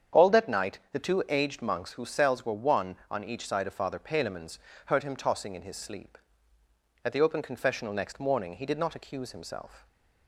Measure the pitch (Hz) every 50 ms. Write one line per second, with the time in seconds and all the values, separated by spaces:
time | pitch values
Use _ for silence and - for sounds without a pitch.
0 | _ _ - 151 175 196 196 226 220 - 110 98 95 98 - - _ _ - 131
1 | - - 180 190 - - 147 139 143 143 139 - 123 110 92 85 92 - - -
2 | 120 - - - 147 139 127 123 - 120 107 104 120 147 143 107 92 92 95 -
3 | - _ 104 104 101 101 120 107 - - 110 98 98 95 - - 98 92 90 87
4 | - - 156 156 131 107 92 87 80 82 - - - - - - - - 156 139
5 | 135 143 135 - - 131 107 - - 104 95 87 92 95 85 - - - 107 92
6 | - - - - _ _ _ _ _ _ _ _ _ _ _ _ _ _ _ _
7 | _ 120 123 139 156 160 160 160 139 - 127 - - 135 120 - 127 107 104 101
8 | 92 - - - 139 135 135 123 95 85 87 - 135 135 151 151 170 160 - 139
9 | - - - 135 127 - - 90 - - - - - - - - - _ _ _
10 | _ _ _ _ _